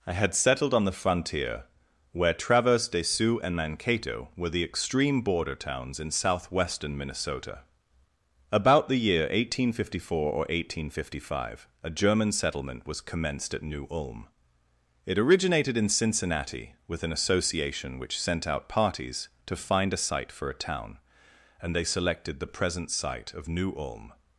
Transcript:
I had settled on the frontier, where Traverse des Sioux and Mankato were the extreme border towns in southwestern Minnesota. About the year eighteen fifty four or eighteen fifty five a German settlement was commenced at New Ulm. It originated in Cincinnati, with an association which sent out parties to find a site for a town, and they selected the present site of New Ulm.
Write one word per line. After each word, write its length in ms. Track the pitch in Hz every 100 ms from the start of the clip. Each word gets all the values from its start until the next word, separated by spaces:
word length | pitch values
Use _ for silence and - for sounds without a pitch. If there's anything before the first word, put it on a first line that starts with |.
| -
I 60 |
had 200 | 87 101
settled 400 | - 127 131 143
on 120 | 120
the 60 | 98
frontier, 720 | - 95 90 82 76 60 57 - _ _ _ _
where 220 | 87 85
Traverse 540 | 82 - 120 120 120 113
des 160 | 87
Sioux 360 | 80 - 113 117
and 140 | 90
Mankato 760 | 85 78 78 - 117 - 57 62
were 140 | - 87
the 140 | 87
extreme 580 | 82 - - 131 143 135
border 320 | 110 87 69
towns 460 | 67 76 65 64 67
in 100 | 78
southwestern 880 | - 95 90 - 92 85 - 73 71
Minnesota. 640 | 69 - - 65 - - _ _ _ _ _ _ _ _ _
About 380 | 104 101 147 -
the 80 | 131
year 300 | 110 85 76
eighteen 420 | 101 120 - 123
fifty 340 | 113 104 92 -
four 280 | 82 76
or 140 | 73 76
eighteen 400 | 85 80 - 73
fifty 440 | - 73 69 -
five 340 | 69 57 55 - _
a 80 | 82
German 400 | 80 101 110 107
settlement 560 | 101 85 76 67 62 -
was 120 | 76
commenced 540 | - 85 78 71 -
at 80 | -
New 260 | 76 73 67
Ulm. 360 | 82 67 57 55 _ _ _ _ _ _ _
It 140 | - 92
originated 560 | 123 185 185 165 139
in 140 | 117 104
Cincinnati, 840 | - 113 104 90 78 69 64 55 - -
with 160 | 82
an 80 | 82
association 880 | 78 - 92 - 80 71 - 67 64
which 200 | 64 -
sent 280 | - 82 82
out 220 | 71 -
parties 580 | 110 107 - 64 62 - _ -
to 80 | 92
find 360 | - 95 98
a 40 | 92
site 340 | - 71 -
for 180 | - 69
a 80 | -
town, 420 | - 71 53 55 _ _ - - _ _
and 140 | 87
they 80 | 85
selected 560 | 85 92 87 82 - 69
the 80 | 87
present 420 | - 92 90 85
site 440 | - 76 62 -
of 160 | - 78
New 240 | 85 95
Ulm. 380 | - 69 55 55 - _